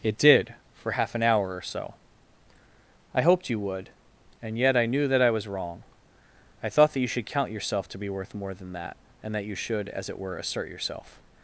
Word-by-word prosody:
"It 110 -1 -1
did; 150 0 +8 0.2
for - - -4
half - - 0
an 115 - -2
hour 105 -5 +3
or 90 - -8
so." - - -7 1.2
"I - - +3
hoped 180 -1 +4
you 110 -3 -1
would, 95 -2 -5 0.5
and 110 0 -6
yet 130 0 +5
I 120 - +5
knew 140 +4 +1
that 135 -1 +4
I 125 -1 +7
was 110 -2 -1
wrong. 95 -4 -7 0.8
I - - -1
thought 150 0 +6
that 135 - 0
you 125 - +1
should 120 -3 -3
count 140 -3 -1
yourself 100 -2 -2
to - - -10
be 100 0 -6
worth 95 -1 -7
more 100 -2 -6
than 90 -1 -13
that, 85 -2 -8 0.3
and 110 0 -5
that 105 - -2
you 105 -1 -7
should, 105 0 -3
as 95 - -6
it - - -8
were, 95 -1 -6
assert - - -4
yourself. - - -7
105 Hz, 220 wpm, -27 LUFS, 95-125 Hz, 1.2 s, did